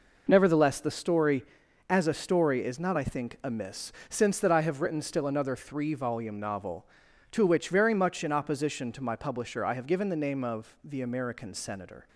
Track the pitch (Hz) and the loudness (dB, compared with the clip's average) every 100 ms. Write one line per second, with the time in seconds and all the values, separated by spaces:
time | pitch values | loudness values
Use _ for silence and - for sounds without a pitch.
0 | _ _ - 190 185 160 143 - 151 - | _ _ 6 8 8 6 6 4 -6 -4
1 | - 170 151 139 - _ _ _ - 185 | 0 2 4 2 -2 _ _ _ 0 2
2 | 160 143 - 180 156 127 107 127 180 165 | 2 -2 0 4 4 2 -2 -4 -2 -2
3 | 127 135 120 - 139 113 95 - - - | -2 -6 -8 -8 -6 -6 -6 -10 -14 -16
4 | - - 208 196 190 165 160 139 160 156 | -12 2 2 4 4 4 2 -2 -2 -2
5 | 147 170 143 143 135 123 - 143 151 143 | -4 -4 0 -2 -2 -4 -6 -6 -4 -2
6 | 127 117 113 104 104 104 95 85 - - | -2 -4 -6 -6 -4 -4 -4 -10 -12 -20
7 | _ _ _ - 190 165 - 180 220 214 | _ _ _ 2 4 4 4 2 4 4
8 | 180 - 165 147 139 139 147 - 123 120 | 0 0 -2 -2 -2 -2 -2 -2 -8 -6
9 | 123 113 151 123 117 120 98 123 127 180 | -6 -4 -6 -6 -6 -2 -2 -2 -2 -2
10 | 202 165 143 139 123 110 110 _ 151 139 | 0 -2 -2 -2 -4 -6 -10 _ -10 -6
11 | 123 127 123 117 101 85 - 98 87 64 | -4 -4 -4 -8 -12 -10 -10 -10 -12 -16
12 | - | -20